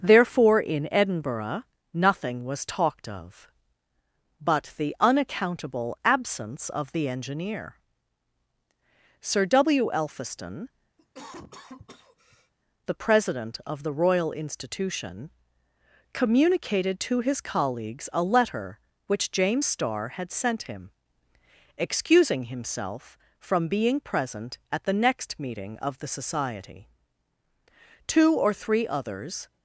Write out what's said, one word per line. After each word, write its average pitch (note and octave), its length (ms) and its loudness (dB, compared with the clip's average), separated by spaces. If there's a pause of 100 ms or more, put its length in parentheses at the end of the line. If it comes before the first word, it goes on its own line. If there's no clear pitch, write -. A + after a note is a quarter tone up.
Therefore A3 560 8
in D3+ 320 -2
Edinburgh D#3 720 0 (300)
nothing E3 500 2
was C3+ 220 -6
talked - 420 -2
of F#2+ 400 -12 (960)
but D3+ 340 0
the D3 220 -4
unaccountable F3 1040 0
absence F#3 680 0
of C#3+ 240 -6
the D#3 140 0
engineer. C3+ 680 -6 (1500)
Sir G3 240 0
W. C4+ 460 4
Elphiston, C#3 760 -6 (2250)
the F3+ 80 -4
President D3 720 0
of D3 160 -8
the D3+ 120 -4
Royal E3+ 380 2
Institution, D3 1000 -8 (840)
communicated A3+ 840 2
to B3 220 -2
his C4 200 -2
colleagues B2 720 -4
a D#3+ 80 0
letter F3 560 0 (300)
which - 240 -2
James G#3+ 340 0
Starr A2 460 -2
had F3+ 240 -10
sent A#3 300 -4
him, F#2+ 280 -12 (840)
excusing F3 680 2
himself A2+ 720 -8 (220)
from E3+ 300 0
being A3+ 320 2
present B2 580 -4 (140)
at - 100 -4
the G3 100 0
next A#3 460 0
meeting A2 400 -8
of C#3 200 -4
the D3 100 -8
society. B2 800 -6 (1200)
Two D#4+ 260 6
or G#3 180 2
three A3 320 0
others A#2+ 640 -8 (180)